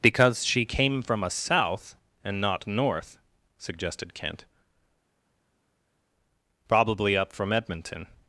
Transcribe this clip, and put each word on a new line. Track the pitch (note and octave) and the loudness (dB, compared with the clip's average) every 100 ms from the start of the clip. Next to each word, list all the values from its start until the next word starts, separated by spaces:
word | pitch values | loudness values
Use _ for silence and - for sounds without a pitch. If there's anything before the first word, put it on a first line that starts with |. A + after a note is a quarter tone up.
"Because | A#2 - B2+ A#2+ | 6 6 4 4
she | - B2+ | 0 0
came | A2+ - C3+ C3+ | 0 0 0 0
from | A#2 A2 | -2 -2
a | F2+ | -2
South | - - F3 F#2 G2 - - _ _ | -4 0 0 0 -4 -8 -20 _ _
and | G2+ G2 | -6 -2
not | G2+ F#2 | 0 -2
North," | - G#2 C3+ D#2+ - - _ _ _ _ | -4 -2 0 -2 -8 -20 _ _ _ _
suggested | - E2+ F2+ - F2 | -12 -6 -6 -6 -12
Kent. | - D2+ - - _ _ _ _ _ _ _ _ _ _ _ _ _ _ _ _ _ _ _ _ _ _ | -8 -10 -10 -18 _ _ _ _ _ _ _ _ _ _ _ _ _ _ _ _ _ _ _ _ _ _
"Probably | A2+ A2+ G#2 G2+ G2 | 4 4 2 2 2
up | F#2+ | 0
from | - G2 | -4 0
Edmonton." | A2+ A2+ E2+ - D#2+ - - | 0 -2 -10 -10 -14 -14 -20